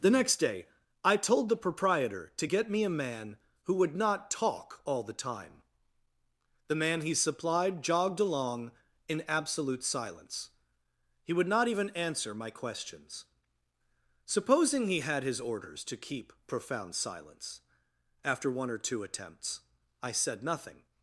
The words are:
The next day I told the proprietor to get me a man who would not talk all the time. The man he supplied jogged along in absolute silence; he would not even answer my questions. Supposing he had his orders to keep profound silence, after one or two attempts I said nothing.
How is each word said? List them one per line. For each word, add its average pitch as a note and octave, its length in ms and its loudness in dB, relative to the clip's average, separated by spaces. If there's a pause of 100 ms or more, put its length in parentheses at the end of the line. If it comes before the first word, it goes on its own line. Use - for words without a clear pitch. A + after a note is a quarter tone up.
The G3 100 8
next B3+ 260 6
day G#2 280 0 (380)
I G3 120 6
told A3 340 2
the A3 80 4
proprietor C#3+ 800 0
to D#3 100 -2
get G3+ 260 0
me G#3+ 140 0
a E3+ 140 0
man A2+ 380 -8 (280)
who F#3 100 0
would F3 220 4
not G#3 340 2
talk - 540 -2
all C3 180 0
the G#2+ 100 -8
time. G2+ 480 -8 (1080)
The D3+ 80 2
man D#3+ 240 0
he D#3 140 0
supplied E3 680 0
jogged F3 380 2
along B2 500 0 (380)
in D#3+ 180 -2
absolute D3 560 0
silence; F#2+ 680 -6 (760)
he E3 80 -2
would F3 160 4
not A#3 180 4
even G3+ 300 0
answer E3 360 -2
my A2+ 160 -6
questions. - 760 -8 (1000)
Supposing C4 640 4
he F3+ 140 2
had C#3 240 0
his B2 160 0
orders A2+ 420 -6
to - 140 -8
keep - 340 -10 (160)
profound A2 480 -6
silence, D#2+ 680 -8 (640)
after C#3 260 0
one B2+ 220 -2
or A2 80 -4
two A2 240 -2
attempts - 600 -10 (380)
I A#2+ 120 -4
said A2+ 320 -2
nothing. D#3 400 -4 (180)